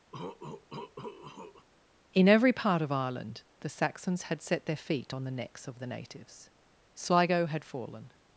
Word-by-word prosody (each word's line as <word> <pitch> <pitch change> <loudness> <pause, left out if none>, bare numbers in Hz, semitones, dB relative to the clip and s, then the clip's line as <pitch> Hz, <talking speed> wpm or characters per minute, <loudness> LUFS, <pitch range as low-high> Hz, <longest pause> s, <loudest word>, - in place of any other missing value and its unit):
In 190 0 +7
every 225 +5 +8
part 175 -8 +1
of 155 - -3
Ireland 130 -5 -5 0.2
the 155 - -7
Saxons 175 +5 -3
had 165 -2 -6
set 175 -2 -3
their 160 - -3
feet 135 -2 -5
on 130 0 -7
the 130 - -7
necks 130 +2 -10
of 130 -3 -12
the 125 - -10
natives. 125 - -14 0.4
Sligo 175 -1 +3
had 155 -2 -6
fallen. 110 -4 -12
155 Hz, 145 wpm, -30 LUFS, 130-175 Hz, 0.4 s, every